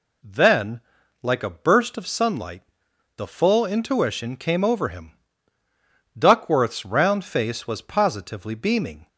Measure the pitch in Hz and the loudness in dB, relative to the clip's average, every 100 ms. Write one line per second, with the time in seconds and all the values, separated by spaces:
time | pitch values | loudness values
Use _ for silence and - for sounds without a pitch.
0 | _ _ 107 101 196 156 104 117 _ _ | _ _ -12 2 4 4 -2 -10 _ _
1 | _ _ 120 123 104 85 156 220 233 - | _ _ -2 -2 -2 -2 4 4 4 -8
2 | 175 - 233 160 87 90 _ _ _ _ | -10 -2 -2 -2 -8 -12 _ _ _ _
3 | _ - 104 - 175 220 208 214 226 262 | _ -12 -12 0 2 4 2 -4 -2 0
4 | 127 - 120 135 - 175 202 233 131 87 | 0 -2 -10 -6 -2 0 0 0 -4 -8
5 | 80 _ _ _ _ _ _ _ _ _ | -18 _ _ _ _ _ _ _ _ _
6 | _ 113 156 226 - 147 117 - 95 113 | _ 2 4 4 4 2 2 -2 -2 0
7 | 185 202 180 135 110 117 - 107 - - | 2 0 -2 -4 -4 -6 -8 -8 -4 0
8 | 202 107 - 104 107 110 202 233 120 76 | 0 -2 -10 -10 -8 -6 -2 -2 -4 -10
9 | 76 | -20